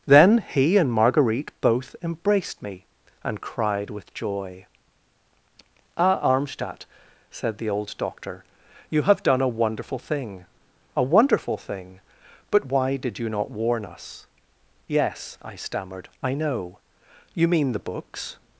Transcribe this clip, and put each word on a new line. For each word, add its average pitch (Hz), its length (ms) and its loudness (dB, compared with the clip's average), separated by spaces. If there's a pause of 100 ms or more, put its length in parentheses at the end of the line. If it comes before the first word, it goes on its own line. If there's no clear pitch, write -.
Then 180 400 8
he 151 300 2
and 147 140 4
Marguerite 120 600 2 (100)
both 123 420 2
embraced 180 580 -2
me 98 240 -12 (380)
and 110 160 -6
cried 104 520 -4
with 101 240 -12
joy. 98 520 -8 (1300)
"Ah, 185 220 2
Armstadt," 135 680 -2 (440)
said 110 280 -6
the 113 100 -4
old 104 300 -4
doctor, 95 480 -8 (420)
"you 151 140 0
have 170 220 2
done 131 160 4
a 127 140 0
wonderful 113 440 -2
thing, 107 460 -6 (500)
a 131 80 2
wonderful 165 540 4
thing, 92 420 -12 (500)
but 202 180 2
why 131 280 0
did 127 240 -6
you 113 100 -4
not 107 220 -4
warn 113 340 -2
us?" - 460 -16 (580)
"Yes," 143 540 -4
I 104 160 -14
stammered, 95 540 -10 (120)
"I 131 120 -2
know. 123 440 -4 (560)
You 165 140 2
mean 151 240 2
the 104 80 -2
books - 560 -10 (240)